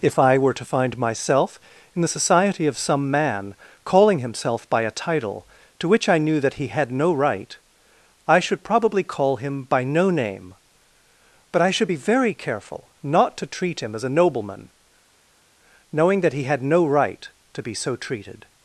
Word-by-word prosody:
"If - - +1
I 130 +1 +6
were 135 -1 +3
to 125 - -9
find 130 -3 -1
myself 115 -3 0 0.4
in 175 - -2
the 165 - +2
society 175 +1 +2
of 145 - -1
some 140 -3 -1
man 120 -10 -1 0.3
calling 195 -2 +5
himself 115 -1 -5
by 115 - +1
a 110 - -3
title 160 -3 -4 0.3
to 165 - -3
which 225 +1 +4
I 170 - +5
knew 155 0 +1
that 135 -1 0
he 140 -2 -6
had 150 -2 -2
no 150 +8 +1
right, 135 - -2 0.7
I - - +6
should 190 +2 -3
probably 220 -3 +1
call 135 -1 -1
him 140 0 -7
by 125 0 +1
no 165 +8 +2
name; 95 - -4 1.0
but 175 - +2
I 180 - +4
should 205 +2 0
be 180 -3 -2
very 220 - +1
careful - - -9
not - - +2
to - - -7
treat 180 -3 -5
him 110 -2 -8
as 110 - -7
a 130 +1 -3
nobleman, 120 - 0 1.2
knowing 180 +5 +3
that 165 -3 +3
he 140 +1 -5
had 140 -1 -1
no 165 +5 +3
right 145 - 0 0.2
to - - -10
be - - -9
so - - -4
treated. - - -10
145 Hz, 185 wpm, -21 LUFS, 130-175 Hz, 1.2 s, I